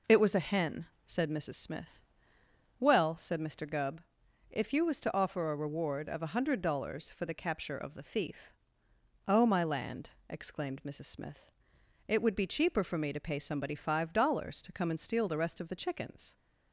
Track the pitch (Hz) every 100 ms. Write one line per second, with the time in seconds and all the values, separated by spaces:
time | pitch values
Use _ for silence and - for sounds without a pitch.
0 | - 220 208 190 - 202 160 - 165 _
1 | - - 160 151 - - - 160 165 -
2 | _ _ _ _ _ _ _ _ 269 233
3 | 160 165 - 165 156 - 151 151 139 160
4 | - _ _ _ _ - 214 285 339 294
5 | - 196 190 180 160 147 151 156 160 139
6 | 151 151 156 208 269 240 170 143 80 147
7 | - - 175 175 175 156 - 139 139 151
8 | - 226 170 - - _ _ _ _ _
9 | _ _ - 208 240 190 165 143 117 120
10 | - - - 151 - - 143 135 147 139
11 | 143 - 147 147 - _ _ _ _ _
12 | - 214 226 196 190 - 339 - 180 165
13 | 147 143 - 147 - 147 139 147 - 156
14 | 165 214 277 240 - - - - 170 160
15 | - 226 208 156 165 - 165 180 - -
16 | - - - - _ _ _